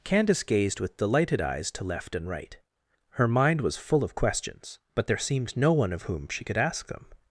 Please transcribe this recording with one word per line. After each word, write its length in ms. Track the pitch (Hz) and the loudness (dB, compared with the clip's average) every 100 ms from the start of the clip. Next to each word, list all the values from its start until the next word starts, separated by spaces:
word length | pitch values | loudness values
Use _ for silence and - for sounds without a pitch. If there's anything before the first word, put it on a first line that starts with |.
Candace 400 | - 202 214 180 | 2 2 4 0
gazed 360 | - 107 101 - | 2 2 2 0
with 180 | 95 - | -6 -2
delighted 440 | 104 135 170 160 | 2 2 2 0
eyes 300 | 73 65 - | 0 -2 -6
to 120 | - | -6
left 320 | 90 85 - | -6 -6 -6
and 120 | 87 85 | -8 -6
right. 300 | 82 - - _ _ _ _ _ | -8 -8 -18 _ _ _ _ _
Her 120 | - 117 | 0 2
mind 340 | 123 139 160 | 4 4 4
was 160 | 98 - | 0 -2
full 260 | - 156 | 0 0
of 120 | 120 | 0
questions, 640 | - 113 - - - - - _ | 0 0 0 -8 -12 -18 -20 _
but 120 | - 110 | -4 0
there 120 | 104 | -2
seemed 360 | - 135 120 | 0 -2 -2
no 180 | 120 147 | 2 4
one 200 | 160 98 | 4 2
of 100 | 90 | -2
whom 240 | - 82 71 | -4 -6 -6
she 160 | - | -8
could 140 | - 104 | -4 -2
ask 300 | 147 - - | -2 -4 -12
them. 240 | - - - _ | -14 -14 -20 _